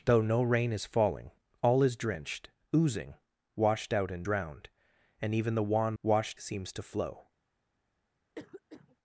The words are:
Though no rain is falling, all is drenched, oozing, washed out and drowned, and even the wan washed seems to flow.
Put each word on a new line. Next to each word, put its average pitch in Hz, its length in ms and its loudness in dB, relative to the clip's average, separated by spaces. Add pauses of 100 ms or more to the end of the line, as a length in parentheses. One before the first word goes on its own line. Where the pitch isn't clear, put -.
Though 120 160 6
no 110 200 2
rain 120 320 0
is 104 120 -6
falling, 82 440 0 (320)
all 127 220 4
is 127 120 4
drenched, 92 540 -8 (260)
oozing, 107 400 2 (400)
washed 107 380 0
out 98 160 0
and 87 160 -8
drowned, 92 460 -6 (520)
and 110 140 -2
even 113 200 0
the 110 80 0
wan 110 400 0
washed 107 380 0
seems 95 340 -10
to - 100 -10
flow. - 420 -6 (1800)